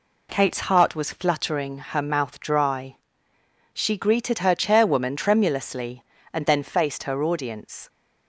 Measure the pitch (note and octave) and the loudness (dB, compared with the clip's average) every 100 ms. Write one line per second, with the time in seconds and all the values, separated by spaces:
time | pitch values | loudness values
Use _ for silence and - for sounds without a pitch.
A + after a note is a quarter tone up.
0 | _ _ _ - G3 - - F#3 E3+ D#3+ | _ _ _ 2 2 0 2 4 4 2
1 | D3 - F3+ D#3 - D3 C#3 C#3 - D3+ | -6 -2 -2 -2 -2 -4 -4 -8 -4 -4
2 | D3 D3 C#3 - - D3+ C#3+ C3 C3+ - | 0 0 -2 -6 0 2 2 -2 -8 -18
3 | _ _ _ _ _ _ _ - - G#3 | _ _ _ _ _ _ _ -6 -4 0
4 | G#3 A#3 - - F#3 F3 - G#3+ G#3+ C3+ | 2 2 0 0 2 0 4 4 4 2
5 | B2+ C#3 - A3 F#3+ C3+ - B2+ A#2+ B2 | 0 -2 2 4 2 0 -6 -8 -8 -10
6 | _ _ _ E3 D#3 D3 C#3+ F#3 D3+ - | _ _ _ -4 2 2 2 0 0 -2
7 | - C3+ D#3 E3+ B2+ G#2+ - - - _ | -4 -2 0 -2 -4 -8 -12 -18 -20 _
8 | _ _ | _ _